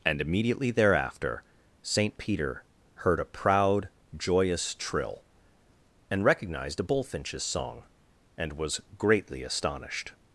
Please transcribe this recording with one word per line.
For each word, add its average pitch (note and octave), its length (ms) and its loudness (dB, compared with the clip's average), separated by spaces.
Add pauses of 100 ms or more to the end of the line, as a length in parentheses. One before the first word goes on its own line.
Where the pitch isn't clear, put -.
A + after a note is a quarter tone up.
And D2+ 140 2
immediately A2 520 0
thereafter D2 720 2 (400)
Saint - 340 0
Peter D#2 480 -4 (300)
heard E2+ 240 2
a D2 60 -2
proud, G2 640 2 (280)
joyous F2+ 580 2
trill, - 500 -4 (840)
and G2 140 0
recognized D#2+ 560 0
a F#2 40 -2
bullfinch's A#2+ 640 -2
song, A#2+ 400 -4 (540)
and D#2 160 -4
was D2+ 280 -4 (160)
greatly F#2+ 460 -4
astonished. - 720 -6 (180)